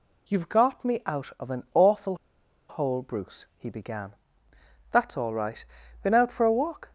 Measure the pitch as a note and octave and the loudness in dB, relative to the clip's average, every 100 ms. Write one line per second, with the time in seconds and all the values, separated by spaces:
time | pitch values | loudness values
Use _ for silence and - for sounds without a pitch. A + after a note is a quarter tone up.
0 | _ _ _ G3+ E3+ A3 B3+ - B3 A#3+ | _ _ _ -2 2 2 2 0 -4 -2
1 | - D3 C3 - B2 B2+ - - F#3+ G#3 | -2 -6 -8 -12 -6 -6 0 6 6 4
2 | - F3+ _ _ _ _ _ - C#3 B2+ | -6 -8 _ _ _ _ _ -6 -4 -4
3 | B2+ A2 F#2+ - - _ A#2+ A2 G2+ G#2+ | -4 -8 -8 -12 -16 _ -12 -10 -10 -10
4 | G2+ G#2+ _ _ _ _ - _ _ A#3+ | -10 -16 _ _ _ _ -20 _ _ 0
5 | A#3 D3 A#2 A2 G#2+ - - - - - | 0 -4 -4 -2 -4 -6 -18 -20 -20 -4
6 | G3 A3+ A#3+ - A3+ A3+ D#4+ D#4 - | 2 4 2 2 2 2 -2 -6 -18